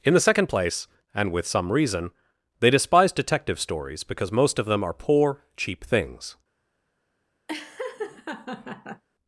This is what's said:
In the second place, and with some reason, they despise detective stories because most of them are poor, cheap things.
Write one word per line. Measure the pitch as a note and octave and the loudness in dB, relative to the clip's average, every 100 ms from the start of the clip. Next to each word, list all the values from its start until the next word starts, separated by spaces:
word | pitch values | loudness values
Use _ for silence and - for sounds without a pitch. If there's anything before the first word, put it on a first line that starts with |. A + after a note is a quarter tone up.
In | - | 4
the | E3+ | 4
second | - G#3+ F#3+ | 4 2 2
place, | G2+ F2 - - _ _ | 0 0 -4 -12 _ _
and | - G2+ | -4 -2
with | E2+ | -2
some | - G#2 F2+ | -2 -2 0
reason, | B2+ C#3+ F#2 F2 _ _ _ _ _ | 0 0 -2 -6 _ _ _ _ _
they | A#2 | 4
despise | C3+ - F3 F#3 | 4 4 4 4
detective | - - D3+ - A2+ | 0 -4 -4 -4 -6
stories | - D#2+ C#2 C#2+ | -6 -8 -8 -14
because | - - F#2+ | -12 -8 -2
most | A2 C#3+ - | 2 2 0
of | |
them | G#2+ G#2 | 0 0
are | F#2+ | 0
poor, | - - D3 D3 C3+ _ - | -6 2 4 2 -2 _ -10
cheap | - F#2 | -8 -8
things. | - A#2 C2+ B1 - - _ _ _ _ _ _ _ _ _ _ - D#4 - - B4+ - G#4+ - - C4+ - B3+ - - - - _ _ | 0 0 0 -10 -16 -18 _ _ _ _ _ _ _ _ _ _ -12 -12 -12 -10 -10 -8 -10 -10 -12 -12 -12 -12 -12 -14 -14 -16 _ _